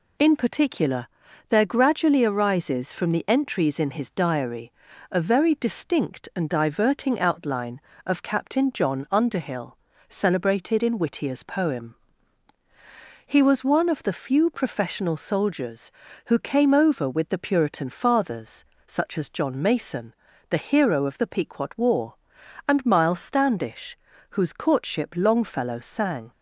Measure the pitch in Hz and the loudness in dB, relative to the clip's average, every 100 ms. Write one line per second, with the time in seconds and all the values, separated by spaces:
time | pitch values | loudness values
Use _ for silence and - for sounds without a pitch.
0 | _ _ 302 302 240 - 285 - 151 127 | _ _ 2 4 0 0 -2 0 0 0
1 | 117 _ _ - _ 220 214 233 262 311 | -6 _ _ -20 _ 2 2 4 2 4
2 | 320 285 226 202 208 185 - 127 131 - | 4 4 2 2 2 2 0 -4 -4 -2
3 | 170 165 - 254 294 - 156 143 147 151 | 0 0 2 0 0 0 0 0 -4 -4
4 | 131 - 175 156 127 117 117 _ _ - | -6 -2 0 0 -2 -6 -12 _ _ -20
5 | - 180 165 247 330 302 233 - - 330 | -6 -4 2 2 2 2 -2 -4 -2 0
6 | 180 - - - 156 156 156 147 233 285 | 0 -6 -10 -6 -2 0 0 2 0 0
7 | 269 240 180 170 143 131 120 123 _ - | -2 0 0 -2 -4 -4 -4 -10 _ -14
8 | - 185 - 214 - 262 269 - 143 135 | -6 -6 -4 -6 -2 0 0 0 -2 -2
9 | 139 202 233 180 147 127 127 _ _ _ | -2 0 0 -2 -6 -10 -10 _ _ _
10 | _ - 190 180 196 196 - 220 233 233 | _ -2 0 2 2 0 0 0 0 0
11 | 156 - 143 127 - - 175 123 117 _ | -2 -2 -6 -6 -8 -2 -2 -2 -8 _
12 | _ _ _ _ _ _ _ _ - - | _ _ _ _ _ _ _ _ -20 -20
13 | - - _ 285 269 277 262 294 349 302 | -20 -20 _ 4 4 4 2 2 2 0
14 | - - - 277 330 - 262 - 190 - | -4 -6 0 2 2 0 -4 -2 -4 -2
15 | 180 156 - 196 208 - 120 113 - _ | -2 -2 -2 -2 -2 -4 -8 -10 -18 _
16 | - - - 233 - 277 285 277 311 - | -20 -20 0 0 2 2 4 6 4 2
17 | 135 139 160 180 - 180 147 - 131 - | -2 -2 -2 -4 0 2 2 -2 -10 -2
18 | 240 240 185 117 110 - _ _ - - | 2 2 0 -8 -10 -14 _ _ -8 -6
19 | - - 143 - 143 131 180 240 - 127 | -4 -6 -6 -4 -4 0 0 0 -2 -10
20 | 113 _ _ _ _ 160 - 294 269 147 | -10 _ _ _ _ -6 0 2 4 2
21 | 139 - 233 - - - 139 - 240 165 | -2 -2 -4 -2 -6 -6 -10 -2 0 0
22 | 113 _ _ _ - - - 285 247 185 | -4 _ _ _ -20 -8 0 0 4 4
23 | 160 175 - 277 277 208 120 - - - | 4 0 -2 0 0 0 -4 -8 -18 -18
24 | _ - _ - 175 - - 311 - - | _ -20 _ -2 -2 0 2 2 0 -6
25 | - 175 202 233 220 - 123 120 - - | -6 0 2 2 0 -4 -4 -6 -8 -4
26 | 196 139 113 _ | -4 -4 -10 _